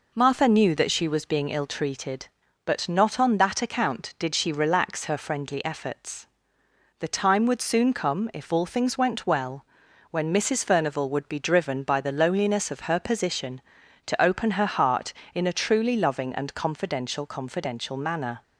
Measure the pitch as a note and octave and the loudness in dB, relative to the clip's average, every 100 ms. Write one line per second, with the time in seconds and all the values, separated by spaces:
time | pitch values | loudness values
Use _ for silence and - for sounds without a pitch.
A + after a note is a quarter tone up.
0 | _ A3+ B3+ C4 B3+ G#3+ G#3 D3+ - - | _ 2 2 6 6 8 6 4 0 0
1 | E3 D3+ - D3+ C#3+ D3 C#3+ - D3 C3+ | 0 -2 0 -2 0 -4 -4 -4 -4 -4
2 | C#3+ C3 - _ _ _ - - - F3 | -8 -10 -12 _ _ _ -4 -4 0 2
3 | G#3 - B3+ G3+ F#3+ - A#3 - F3+ B2 | 2 4 2 4 2 2 -6 -2 -2 -2
4 | - - E3 - F3 D3 D3+ F3+ - - | -10 -6 -4 -2 -2 0 2 2 0 -6
5 | - D3 - D3 C#3 C#3 D#3+ D#3 C3+ - | -6 -6 -4 -6 -4 -6 -6 -8 -10 -10
6 | - - - _ _ _ _ _ _ _ | -12 -14 -16 _ _ _ _ _ _ _
7 | E3 - G3 G3 A#3 B3+ - A3+ B3 B3 | -6 0 2 4 2 0 0 2 2 2
8 | D3 D3 A3 - - E3 F3 A#3+ B3 - | -2 -2 -4 -8 -2 -2 0 -2 -2 0
9 | B3+ - - D3 B2+ C3+ _ _ _ _ | -2 -2 -2 -2 -2 -10 _ _ _ _
10 | _ E3 D#3 F#3+ - B3+ - F3+ D#3 C#3+ | _ -2 2 0 0 -4 2 2 2 -2
11 | C3+ C#3+ - D3 - F3 D3 C3+ C#3 C#3 | -2 -2 -4 -6 2 2 2 -4 0 0
12 | C#3 C#3+ E3 G3 G#3 G#3 - - - E3+ | 0 2 2 2 2 0 -2 -6 -2 -2
13 | - A3+ F3+ - C3 B2+ _ _ - _ | 0 -2 -2 -4 -8 -12 _ _ -20 _
14 | - - F3 F#3 A3+ F#3+ G#3 - C3+ B2+ | -6 2 2 2 0 0 0 2 2 2
15 | - - - F3 F3+ F3 - A3 A#3 A#3+ | -4 -14 -10 -2 -2 -2 2 2 2 2
16 | D#3+ C3 C3 - C#3 - D#3+ D3+ - C#3 | 0 0 -4 -4 -6 -2 -4 -2 -4 -4
17 | B2 - D3 - C3 F3+ C#3+ A#2 - C3+ | -4 -6 -6 -8 -6 -6 -6 -8 -8 -6
18 | D3+ E3 B2 A#2 _ | -4 -4 -6 -8 _